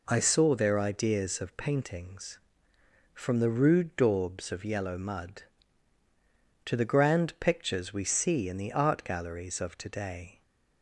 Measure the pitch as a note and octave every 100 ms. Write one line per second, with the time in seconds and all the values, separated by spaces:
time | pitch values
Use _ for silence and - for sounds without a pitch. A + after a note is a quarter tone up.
0 | - A#2 - - D#3+ A#2+ G#2+ G#2 G2+ G2
1 | A2 G#2 F#2 - F2+ - - C#3+ - F2+
2 | F2+ F#2+ - - _ _ _ _ _ _
3 | _ - - A#2+ A#2 A2+ C#3+ F3 E3 -
4 | A#2+ G2 F2+ F#2 - F#2 G#2 G#2 F#2+ F2+
5 | G2 F#2+ F2+ - - _ _ _ _ _
6 | _ _ _ _ _ _ - A#2+ A2+ C#3
7 | D3 E3 E3 - - E3+ - F#2+ F2+ G2+
8 | F#2+ - - D#3 F#2 F#2 G2+ - D3 -
9 | - F2 E2+ E2+ F2+ - F2+ - G#2 -
10 | G2 F2 F2 _ _ _ _ _